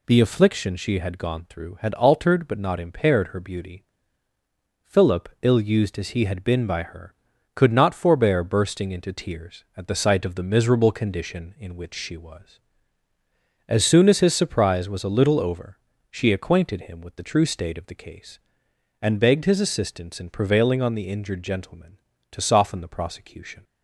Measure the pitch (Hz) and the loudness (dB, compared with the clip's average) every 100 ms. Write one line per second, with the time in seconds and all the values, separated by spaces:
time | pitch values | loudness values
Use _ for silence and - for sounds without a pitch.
0 | - 120 113 - 196 - 101 92 - 98 | 4 4 4 4 2 2 -8 -6 -4 -4
1 | 90 90 87 80 82 - 85 92 110 - | -4 -6 -8 -8 -12 -14 -14 -8 -8 2
2 | 127 156 175 175 160 104 98 90 85 - | 2 4 2 0 -2 -6 -4 -4 -6 -2
3 | 156 123 90 92 95 90 82 90 _ _ | 2 2 0 -8 -10 -10 -10 -18 _ _
4 | _ _ _ _ _ _ _ _ _ 196 | _ _ _ _ _ _ _ _ _ 4
5 | 175 85 - _ 123 123 104 107 101 - | 6 4 -4 _ 2 2 4 2 2 -2
6 | 98 123 101 95 107 127 110 85 85 87 | -6 -2 -2 -2 0 0 0 -4 -6 -14
7 | 87 _ _ _ _ - 123 117 165 - | -20 _ _ _ _ 2 4 4 2 2
8 | 175 151 110 90 87 101 101 - 98 90 | 2 4 4 2 0 -2 -2 -4 -8 -6
9 | 98 95 - 82 82 - _ - 90 - | -10 -10 -10 -12 -14 -20 _ -18 -8 -2
10 | 107 95 92 90 92 113 117 120 113 - | 2 2 0 -6 0 2 4 4 4 2
11 | 107 90 82 87 82 - 98 87 87 - | -4 -4 -8 -12 -14 -16 -14 -12 -12 -12
12 | - 82 82 78 _ _ _ _ _ _ | -12 -14 -16 -20 _ _ _ _ _ _
13 | _ _ _ _ _ _ - 113 - 165 | _ _ _ _ _ _ -2 0 6 6
14 | 196 196 175 - 165 - 101 90 92 98 | 6 4 2 2 -2 2 2 2 -4 -6
15 | 98 107 139 151 92 85 104 - _ _ | -2 2 2 2 -2 -6 -12 -20 _ _
16 | _ - 120 95 - 180 180 92 - 85 | _ -2 0 0 2 0 0 -6 -10 -18
17 | 87 - 85 151 156 - 85 85 - - | -18 -16 -4 -2 -2 -2 -6 -8 -14 -18
18 | - 82 - - _ _ _ _ _ _ | -18 -20 -20 -20 _ _ _ _ _ _
19 | 107 104 117 143 190 196 208 - 95 - | -2 2 4 4 2 0 0 -4 -6 -8
20 | 87 - 90 - 98 104 123 131 123 113 | -14 -14 -14 -6 2 4 4 2 -2 -4
21 | 92 101 101 92 90 95 - 87 80 95 | -6 -8 -6 -8 -6 -8 -8 -20 -20 _
22 | _ _ _ - - 107 101 95 85 - | _ _ _ -8 2 4 4 -4 -10 -8
23 | 85 - - - - - _ _ | -8 -8 -20 -20 -20 -20 _ _